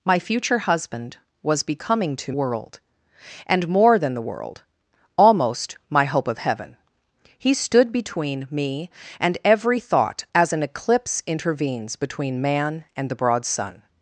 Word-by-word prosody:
My 185 -1 +4
future 235 +6 0
husband 160 - -3 0.3
was 155 -1 +2
becoming 170 +1 -2
to 135 0 -7
world; 125 -5 -4 0.7
and 180 -2 +1
more 215 +6 +6
than 140 -6 -2
the 120 - -5
world: - - -10 0.5
almost 195 - +5
my 140 -1 +5
hope 140 -3 -1
of 115 -1 -3
heaven. - - -4 0.6
He 265 +1 +2
stood 240 -3 +4
between 150 - -4
me 145 +3 -5 0.3
and 175 0 +1
every 225 +4 +4
thought 240 +1 0
as 170 0 +4
an 160 -2 -1
eclipse 230 +12 -1
intervenes 145 -9 -3
between 135 -1 -5
man 145 +3 -1
and 135 -1 -5
the 130 - -4
broad 120 0 +1
sun. 100 -4 -4
150 Hz, 145 wpm, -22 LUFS, 135-195 Hz, 0.7 s, more